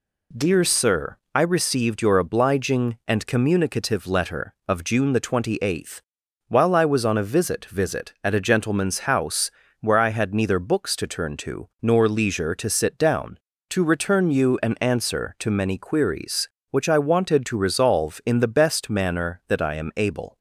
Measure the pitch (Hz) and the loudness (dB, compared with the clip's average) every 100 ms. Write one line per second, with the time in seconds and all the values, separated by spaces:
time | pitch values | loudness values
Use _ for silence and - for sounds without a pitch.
0 | _ _ _ 123 151 190 170 - 120 85 | _ _ _ -2 2 2 2 2 2 2
1 | 69 - _ 131 170 175 - 135 117 107 | -2 -14 _ -2 2 0 0 0 0 2
2 | 110 95 87 110 131 139 127 127 120 113 | 4 4 2 2 2 2 0 0 0 -4
3 | - 110 - 123 131 180 151 - - 101 | -2 -2 0 0 2 2 2 -2 -2 -4
4 | 90 92 85 82 - _ - 90 85 120 | 0 -2 0 -6 -8 _ -4 -4 0 0
5 | 139 123 - 123 113 110 101 82 - - | 2 0 0 -2 -2 -2 -2 -4 -8 -20
6 | _ _ _ _ _ 117 175 175 160 139 | _ _ _ _ _ 2 4 4 4 2
7 | 113 107 101 147 175 - - 92 90 - | 2 0 2 0 0 -6 -6 -4 -2 -4
8 | - _ 101 101 98 110 107 101 95 - | -10 _ -2 0 2 0 2 -2 -2 -4
9 | - 120 78 - - _ _ _ 107 107 | -2 -2 -2 -4 -6 _ _ _ 2 2
10 | 113 110 101 104 107 92 92 190 - - | 2 0 -2 0 0 0 0 -2 -2 -8
11 | - - 80 73 - 53 - _ 110 117 | -6 -6 -6 -8 -10 -10 -12 _ 2 4
12 | 110 107 104 87 80 92 110 - 104 _ | 4 2 0 0 -4 -2 -4 -2 -2 _
13 | 156 101 - - _ _ _ 185 160 160 | 0 0 -6 -16 _ _ _ -2 0 0
14 | - 196 180 135 131 127 113 - 123 123 | 2 2 2 2 2 2 -2 -2 0 0
15 | - 76 55 - 113 101 95 95 - 156 | -2 -6 -6 -6 -4 -2 -2 -4 -2 0
16 | 117 71 - - - _ _ 135 - 151 | 0 -2 -6 -6 -6 _ _ -4 2 2
17 | 143 170 185 151 123 110 95 85 127 87 | 2 0 2 0 0 -2 0 2 2 2
18 | 78 - - 120 117 113 156 - - 101 | -2 -6 -2 0 2 2 2 0 -4 -2
19 | 92 87 85 87 _ 101 80 78 80 - | 0 -2 -4 -8 _ -2 -2 -4 -6 -2
20 | 104 80 50 _ | -4 -4 -12 _